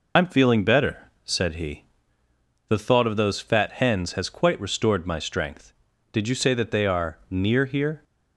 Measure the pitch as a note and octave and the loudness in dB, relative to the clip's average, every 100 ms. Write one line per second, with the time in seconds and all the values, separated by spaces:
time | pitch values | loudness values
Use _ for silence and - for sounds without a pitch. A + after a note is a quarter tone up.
0 | _ F3 F3+ C3+ B2+ A2+ F#2 C3 G#2+ - | _ 0 2 4 4 4 4 2 2 -6
1 | - _ - - F2 D#2+ D#2 D2 _ _ | -20 _ -8 -4 -4 -4 -8 -10 _ _
2 | _ _ _ _ _ _ _ G#2+ - B2 | _ _ _ _ _ _ _ -4 2 2
3 | A#2 G#2+ G#2 F#2+ - A2 G2 - B2+ G2+ | 2 0 -2 -2 -2 0 0 0 0 0
4 | F2 - F#2 - F3 - G2 - A2+ G2 | -2 -6 -8 0 0 0 -6 -2 0 0
5 | F2 D#2+ - F#2 D2 C#2+ - _ _ _ | -2 -6 -6 -6 -6 -10 -20 _ _ _
6 | _ A2+ G#2+ B2+ C3+ B2 A2 G#2+ G2+ F2+ | _ -6 -4 -2 0 0 0 0 0 0
7 | E2 - _ F#2 G2+ B2 C3+ C#3 C#3+ D#3 | -2 -8 _ -2 0 0 0 -2 -4 -6
8 | _ _ _ | _ _ _